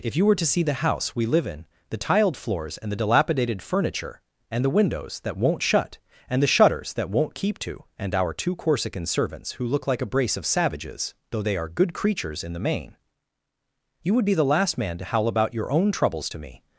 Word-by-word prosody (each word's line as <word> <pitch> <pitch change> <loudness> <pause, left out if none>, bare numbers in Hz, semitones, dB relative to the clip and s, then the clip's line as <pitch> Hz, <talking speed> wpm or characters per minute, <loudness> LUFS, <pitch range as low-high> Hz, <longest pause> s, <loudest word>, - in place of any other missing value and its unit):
If 115 - -4
you 185 +6 +4
were 210 0 +6
to 170 - -1
see 170 +3 +3
the 145 -4 -1
house - - 0
we 115 -2 0
live 160 +7 +3
in, 75 +2 -9 0.2
the - - -4
tiled 200 -5 +3
floors 85 -11 -5
and 105 - -6
the - - -2
dilapidated 120 - +2
furniture, - - -2 0.3
and 120 +3 -1
the 135 - +1
windows 205 -5 +1
that - - -6
won't - - +1
shut, - - +2 0.3
and 130 +1 0
the 140 - +4
shutters - - +5
that 95 - -4
won't 150 +8 0
keep 205 +2 -3
to, - - -7 0.2
and 95 -1 -3
our 95 -1 +1
two 180 0 -2
Corsican 115 - -1
servants 85 - -2
who 125 - -4
look 140 +2 -1
like 130 -3 0
a - - -2
brace 130 -4 +1
of - - -8
savages, - - -1 0.2
though 110 -2 -3
they 105 -2 0
are 80 -2 -4
good 175 - +1
creatures 180 - -2
in 85 +1 -7
the 85 - -7
main, - - -3 1.0
you 190 +6 +1
would 245 -3 +3
be 200 - +3
the 155 -5 +3
last 165 +7 +3
man 95 -9 -3
to 95 - -9
howl 110 +2 +1
about 110 -1 +1
your 115 +2 -4
own 180 +8 +3
troubles 80 - -1
to - - -9
me. 70 -5 -14
125 Hz, 230 wpm, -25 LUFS, 100-165 Hz, 1.0 s, were